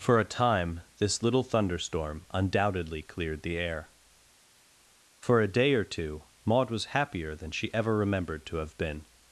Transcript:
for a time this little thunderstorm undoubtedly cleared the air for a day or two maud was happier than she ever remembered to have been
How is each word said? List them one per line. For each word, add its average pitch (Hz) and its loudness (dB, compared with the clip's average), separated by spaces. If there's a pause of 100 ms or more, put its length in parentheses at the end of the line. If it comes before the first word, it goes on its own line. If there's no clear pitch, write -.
for 117 6
a 104 2
time 90 0 (160)
this 101 0
little 120 4
thunderstorm 85 -2
undoubtedly 92 0
cleared 78 -6
the 85 -4
air 85 -4 (1300)
for 120 4
a 101 0
day 131 4
or 107 2
two 76 -8 (200)
maud 117 2
was 113 -4
happier 80 -2
than 80 -10
she - -6
ever 110 0
remembered 92 0
to 82 -6
have 78 -6
been 78 -4 (240)